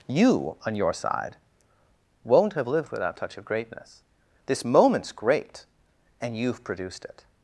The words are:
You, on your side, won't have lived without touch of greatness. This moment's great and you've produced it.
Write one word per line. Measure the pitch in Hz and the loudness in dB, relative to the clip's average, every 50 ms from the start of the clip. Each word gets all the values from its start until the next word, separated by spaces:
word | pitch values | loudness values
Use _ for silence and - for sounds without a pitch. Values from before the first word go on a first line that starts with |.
| _ | _
You, | - 123 156 226 262 185 95 67 76 - _ - | -2 2 4 4 6 4 2 0 -6 -10 _ -8
on | 113 107 | -6 -2
your | 101 98 82 80 | 0 0 0 0
side, | - - - - - 57 - - _ _ _ _ _ _ _ _ _ _ _ _ _ _ _ _ _ _ | -2 -4 -4 -4 -4 -6 -10 -14 _ _ _ _ _ _ _ _ _ _ _ _ _ _ _ _ _ _
won't | 113 123 160 202 214 202 | 4 6 6 6 4 -2
have | 156 123 | -4 -4
lived | 120 139 165 147 - | -2 -2 -2 -4 -4
without | 117 110 95 85 82 | -8 -6 -6 -6 -6
touch | - - 90 - | -6 -10 -10 -10
of | 95 98 | -16 -8
greatness. | - 110 110 117 - - - - - - _ _ _ _ _ _ _ _ _ _ | -4 -4 -4 -4 -8 -16 -20 -20 -20 -20 _ _ _ _ _ _ _ _ _ _
This | - 135 - - | -4 -4 -2 0
moment's | 120 127 156 226 277 208 110 87 - | 4 6 6 6 6 4 0 -4 -8
great | - - 107 113 147 139 - - - - - _ _ _ _ _ _ _ _ _ _ _ | -14 -2 0 0 0 0 -2 -10 -20 -20 -20 _ _ _ _ _ _ _ _ _ _ _
and | - 123 117 | -10 -8 -4
you've | 110 120 127 113 - - | -2 -2 -4 -4 -6 -8
produced | - 95 92 92 92 - - - | -10 -8 -8 -8 -10 -10 -14 -18
it. | - - - _ _ _ _ | -18 -18 -20 _ _ _ _